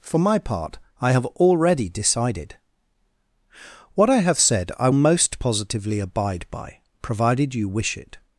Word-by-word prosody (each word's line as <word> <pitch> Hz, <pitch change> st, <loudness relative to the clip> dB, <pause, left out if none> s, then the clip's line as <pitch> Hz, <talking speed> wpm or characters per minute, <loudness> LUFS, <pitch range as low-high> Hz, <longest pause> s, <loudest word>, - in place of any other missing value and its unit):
For 160 Hz, -, -2 dB
my 210 Hz, +5 st, +2 dB
part, 95 Hz, -, -8 dB, 0.2 s
I 125 Hz, +1 st, +1 dB
have 130 Hz, -1 st, +1 dB
already 175 Hz, -, +2 dB
decided. 115 Hz, +6 st, -2 dB, 1.4 s
"What 205 Hz, +4 st, +4 dB
I 265 Hz, -, +5 dB
have 175 Hz, -, +1 dB
said 90 Hz, -7 st, +4 dB
I 130 Hz, -, +2 dB
most 150 Hz, +5 st, +3 dB
positively 105 Hz, -2 st, -3 dB
abide 95 Hz, -2 st, -5 dB
by, -, -, -14 dB, 0.2 s
provided 120 Hz, +4 st, -1 dB
you 105 Hz, -4 st, -4 dB
wish 105 Hz, +1 st, -3 dB
it. -, -, -19 dB
120 Hz, 145 wpm, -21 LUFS, 105-160 Hz, 1.4 s, I